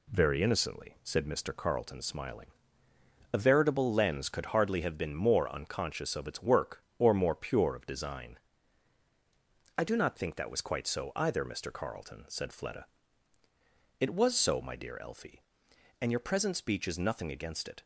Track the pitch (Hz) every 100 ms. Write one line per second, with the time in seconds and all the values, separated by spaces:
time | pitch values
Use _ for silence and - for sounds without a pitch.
0 | - 101 76 71 107 110 - - - -
1 | - 80 73 73 - - 87 65 - 62
2 | - 76 67 55 - _ _ _ _ _
3 | _ _ - 107 120 143 151 135 127 110
4 | 101 71 69 - 80 110 101 92 85 78
5 | 80 73 113 101 64 69 82 - 82 -
6 | 69 78 71 - 98 117 - - _ _
7 | 120 98 90 78 - 117 80 64 - 67
8 | 73 67 60 - _ _ _ _ _ _
9 | _ _ _ _ _ _ _ - 170 233
10 | 151 - 87 - 58 62 - 73 - 76
11 | 69 - 165 78 65 57 - - 62 50
12 | - 53 - - 71 - 60 - - _
13 | _ _ _ _ _ _ _ _ _ _
14 | 135 175 247 240 - 65 64 64 60 60
15 | 58 - - - _ _ _ _ _ _
16 | 120 120 - 196 202 - - 98 - 85
17 | 95 - 82 69 82 82 - -